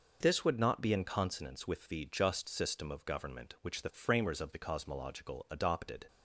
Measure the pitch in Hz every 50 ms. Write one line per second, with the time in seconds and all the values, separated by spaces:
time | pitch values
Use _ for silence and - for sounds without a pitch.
0 | _ _ _ _ - 165 185 - - 170 135 113 113 117 - - - 107 107 98
1 | 92 - - 104 95 92 - - 82 65 67 - - - 85 - - - 85 80
2 | 73 - - - 98 95 90 - - - - - 85 - - - 82 76 71 69
3 | - - 73 71 - 71 64 62 58 - - _ - 87 - - - - - -
4 | - - 117 117 110 87 76 76 80 76 - - - - 80 76 - - 76 69
5 | 65 69 - - - - 65 62 - _ - 76 - 90 85 - - - 60 -
6 | - - _ _